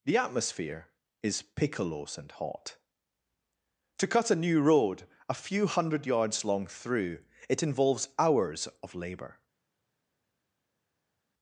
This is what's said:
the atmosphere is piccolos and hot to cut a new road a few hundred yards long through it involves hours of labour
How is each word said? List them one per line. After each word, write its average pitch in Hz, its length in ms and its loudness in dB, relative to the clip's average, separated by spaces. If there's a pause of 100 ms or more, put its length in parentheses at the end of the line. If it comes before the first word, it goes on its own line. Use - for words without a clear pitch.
the 170 140 2
atmosphere 87 680 -2 (340)
is 104 220 -2
piccolos 85 720 -4
and 73 140 -16
hot - 460 -10 (1200)
to 190 80 2
cut 233 240 2
a 190 40 6
new 165 240 2
road 139 440 4 (260)
a 131 60 -2
few 202 320 -2
hundred 156 400 0
yards 113 360 0
long 101 220 0
through 95 540 -4 (280)
it - 140 0
involves 135 460 2 (100)
hours 113 500 2 (140)
of - 140 -14
labour 90 460 -10 (2000)